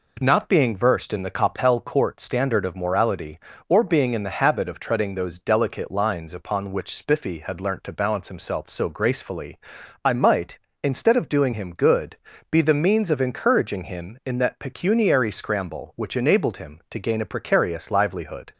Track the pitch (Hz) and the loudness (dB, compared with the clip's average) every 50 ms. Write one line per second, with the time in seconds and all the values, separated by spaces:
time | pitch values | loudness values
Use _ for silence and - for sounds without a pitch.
0 | _ _ _ - 127 131 143 196 - _ 202 160 135 120 107 92 120 127 120 95 | _ _ _ 0 2 4 4 4 4 _ 4 4 4 4 2 2 2 2 2 2
1 | - - 107 98 92 95 - - 110 95 - - - 127 123 120 - - - 139 | -2 -4 -4 -4 -4 -6 -2 0 0 0 0 2 2 2 2 2 -2 -2 0 0
2 | 123 92 - - - - - 123 135 135 117 104 90 92 85 92 87 90 92 98 | 0 0 -2 -8 -8 -4 -2 -2 0 2 0 0 0 -2 -6 -4 -2 0 2 2
3 | 113 117 98 85 82 76 76 - - - - - - _ 170 208 226 170 170 151 | 2 2 0 -4 -6 -12 -12 -16 -20 -20 -20 -20 0 _ 4 4 4 4 2 2
4 | 131 123 120 107 101 95 - - 139 143 127 104 95 85 82 - - - 120 104 | 4 2 0 -2 -4 -4 -2 2 2 2 2 2 -2 -4 -6 -10 -4 -2 0 0
5 | 107 98 95 95 92 90 87 90 _ - 107 110 117 104 - 104 85 - - 101 | 0 -2 -2 -4 -4 -4 -6 -6 _ 2 2 2 2 0 -2 -6 -8 -4 -2 0
6 | 104 110 98 85 80 80 85 87 _ - 104 98 101 98 95 95 90 - - - | 0 0 0 -4 -6 -10 -12 -12 _ -4 -4 -4 -4 -4 -6 -6 -6 -6 -10 -8
7 | - - 147 147 - 98 85 80 80 - 92 82 95 98 95 87 - - 85 - | 0 -2 -2 0 0 -8 -8 -8 -8 -10 -8 -4 -4 -6 -6 -6 -8 -12 -4 -2
8 | 101 107 107 101 - - 95 85 - - 92 78 - - - - 107 85 78 - | 0 0 0 -4 -6 -10 -14 -12 -6 -4 -4 -4 -6 -8 -4 -4 -4 -4 -2 0
9 | 104 120 131 - - - 95 82 76 71 - _ - - - - - - - _ | 0 0 0 -2 -6 -8 -8 -8 -8 -10 -14 _ -20 -20 -18 -18 -18 -20 -20 _
10 | _ 135 123 120 147 233 170 92 87 - - _ _ _ _ _ - 139 131 - | _ 0 2 4 4 4 4 2 -2 -6 -12 _ _ _ _ _ -4 -2 -2 2
11 | - 226 - 160 160 - 147 143 139 131 113 107 98 90 87 - 135 160 135 90 | 2 4 4 4 2 0 2 2 2 2 0 -4 -6 -8 -2 2 4 4 4 4
12 | 78 71 - _ _ - - - _ _ - 165 151 156 147 147 156 185 214 220 | 0 -6 -14 _ _ -20 -20 -20 _ _ 2 4 4 4 2 4 4 2 2 2
13 | 214 165 156 120 135 127 123 - - 240 262 196 117 - 107 95 87 98 95 87 | 2 0 0 0 0 -2 -2 0 0 2 2 2 2 0 -4 -6 -6 -6 -8 -8
14 | 85 90 117 127 _ - 123 123 127 120 - _ - 131 - - - 180 220 233 | -8 -10 -12 -10 _ -4 0 0 0 0 -2 _ -12 -12 -8 -4 0 0 2 2
15 | 220 190 147 131 123 107 98 - - - 110 101 95 85 78 71 67 82 _ - | 2 2 2 2 2 0 -2 -6 -4 -2 -2 -2 -2 -4 -8 -10 -10 -12 _ -6
16 | 110 - - 127 120 143 185 214 165 120 95 - 90 73 76 - _ _ - 113 | -6 -2 -2 0 2 4 4 4 2 -2 -4 -4 -12 -12 -14 -20 _ _ -10 -6
17 | - 117 113 110 110 - - 113 - - 196 185 120 90 82 82 - - 104 98 | -2 -2 -2 -2 -2 -4 -6 -8 -2 2 2 2 2 2 -2 -6 -4 0 2 2
18 | 104 101 98 90 80 - - - 69 - _ | 2 2 -2 -6 -8 -8 -10 -12 -12 -14 _